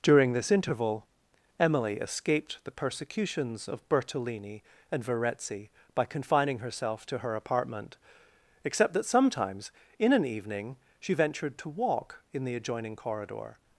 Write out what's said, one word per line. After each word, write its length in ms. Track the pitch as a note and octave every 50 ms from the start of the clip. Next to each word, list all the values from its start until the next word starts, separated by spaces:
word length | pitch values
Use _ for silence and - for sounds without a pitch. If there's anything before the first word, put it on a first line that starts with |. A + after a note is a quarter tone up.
During 320 | - D#3+ D3 C#3+ C3+ B2+ A#2+
this 180 | B2 A2+ -
interval, 540 | G#3 G3+ F3+ F3+ C#3+ A2 A#2 A2 G#2+ G#2+ - _ _ _ _ _ _ _ _ _ _ -
Emily 380 | E3+ D#3+ D#3 C3+ A2+ G#2+ G#2
escaped 600 | - - - - - _ - D3+ D3+ - - - - _
the 80 | C#3+
persecutions 960 | - - D3 B2+ - - D3 _ - A3 G#3+ - - E3 C#3 A#2 A2+ G#2+ - -
of 180 | - A#2 _
Bertolini, 760 | _ D#3 C3+ B2+ - - C#3 A#2+ A#2+ A#2 G#2+ G2+ G2+ G#2+ G#2 _ _ - _ _ _
and 120 | - C#3 A2+
Verezzi, 680 | B2+ A#2+ A2+ A#2 A#2+ - - - - G#2+ G2 G#2 - _ _ _ _ _
by 120 | - B2
confining 540 | - - D3 C3 - D#3+ C#3+ C#3+ C#3+ C3+ A2+
herself 460 | B2 B2 - - C3 A2+ A2 G#2+ -
to 140 | - C3+ A#2+
her 160 | - A#2+ A2
apartment; 640 | A2 _ - B2+ B2 - B2+ A#2 G#2 G#2+ - - _ _ - - - - _ _ _ _ _ _ _ _
except 300 | D3 - - G#3 - E3+
that 120 | - -
sometimes, 680 | - - B3+ C4+ B3+ - - G#2 G2 G2 G2 - - _ - _ _ _ _
in 140 | G#3+ A#3+
an 120 | C#4 A#3+ D#3+
evening, 540 | B2 A2 G#2+ F#2+ G#2+ G#2 G2+ G#2 A#2 C3+ _ _ _ _ _
she 140 | - - F#3
ventured 440 | - D#3+ D3+ D3+ - - C#3+ C3 -
to 100 | - D#3+
walk 540 | D3 F#3+ B3 A#3 C#3+ - - _ - - _ _
in 120 | - C#3 C3
the 120 | B2+ A#2+
adjoining 400 | A#2+ A2+ - A#2+ A#2 A2+ A2 A2
corridor. 640 | - - A#2+ G#2+ G#2+ G2+ - A2+ A2 G#2+ A2 A2 _ _ _ _